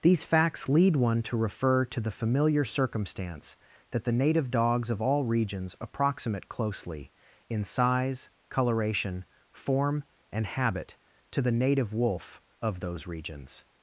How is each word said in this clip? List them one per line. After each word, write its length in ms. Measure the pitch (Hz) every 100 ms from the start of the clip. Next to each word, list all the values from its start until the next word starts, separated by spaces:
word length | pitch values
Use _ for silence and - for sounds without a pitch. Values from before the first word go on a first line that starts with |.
These 220 | 165 180
facts 440 | - 160 165 - -
lead 280 | 147 190
one 260 | 151 120 113
to 140 | - 117
refer 480 | 110 - 131 131
to 140 | 127 -
the 100 | 110
familiar 540 | - 113 131 156 147
circumstance 920 | 135 - 131 110 101 - 90 78 - - _ - _
that 120 | 120
the 80 | 120
native 380 | 117 143 160 131
dogs 400 | 117 117 120 117
of 120 | 104
all 220 | 117 143
regions 520 | 123 117 107 98 92 -
approximate 720 | - - 139 135 120 98 -
closely 640 | - 107 95 90 78 67 _ - - _
in 160 | 110
size, 640 | 101 - 123 127 131 131 - _ _
coloration, 760 | - 123 113 107 107 98 90 - _ _
form, 540 | - - 135 143 147 - _ _
and 160 | 110 104
habit 480 | - 123 92 - - _ _ _
to 100 | -
the 100 | 123
native 420 | 117 131 135 107
wolf 480 | 107 120 87 - - _ _
of 180 | 113 90
those 280 | 90 87 87
regions. 580 | 82 80 73 65 - _ _